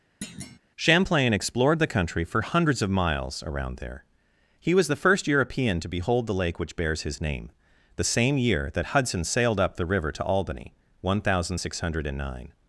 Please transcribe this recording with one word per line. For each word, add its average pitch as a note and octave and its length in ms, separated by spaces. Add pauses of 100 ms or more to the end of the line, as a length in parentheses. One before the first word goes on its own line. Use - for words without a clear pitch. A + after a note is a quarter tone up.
(760)
Champlain D#3+ 560
explored B2 460
the D#3 80
country E2+ 380
for A2 180
hundreds D#3 400
of G2 80
miles D#2+ 540
around C2 340
there. B1+ 260 (540)
He E3 160
was F#3 140
the D#3+ 80
first F#3 320
European B2+ 520
to E2+ 80
behold A2 380
the G#2+ 80
lake F2+ 240
which - 180
bears D#2+ 260
his D2+ 180
name, C2+ 320 (420)
the - 100
same C3 340
year E2 360
that F2 120
Hudson A#2+ 380
sailed A#2 360
up F2+ 180
the F2+ 80
river E2 260
to - 120
Albany F2+ 500 (280)
(one G2 200
thousand F2+ 380
six - 240
hundred D#2+ 340
nine). C2 380 (160)